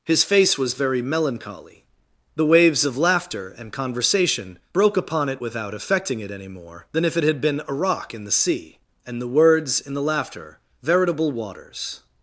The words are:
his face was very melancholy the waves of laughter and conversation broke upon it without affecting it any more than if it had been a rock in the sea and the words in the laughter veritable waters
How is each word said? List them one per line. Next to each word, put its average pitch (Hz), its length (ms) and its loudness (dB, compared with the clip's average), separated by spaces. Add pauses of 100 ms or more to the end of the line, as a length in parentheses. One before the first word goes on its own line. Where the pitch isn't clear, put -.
his 165 200 2
face 196 340 4
was 127 160 -2
very 131 280 0
melancholy 117 840 -6 (500)
the 156 100 2
waves 160 400 6
of 127 120 -2
laughter 147 600 0
and 113 140 -14
conversation 123 880 -2 (160)
broke 202 240 4
upon 156 320 -2
it 131 140 -6
without 110 340 -6
affecting 147 460 -2
it 101 100 -8
any 95 180 -10
more 85 440 -16
than 165 120 0
if 165 120 0
it 160 80 0
had 147 160 0
been 147 260 0
a 143 60 -6
rock 147 420 -2
in 104 100 -10
the 98 60 -8
sea 98 480 -2 (260)
and 123 160 -6
the 123 60 -4
words 151 540 4
in 139 140 -10
the 143 80 -2
laughter 131 560 -4 (240)
veritable 160 480 2
waters 98 680 -10 (220)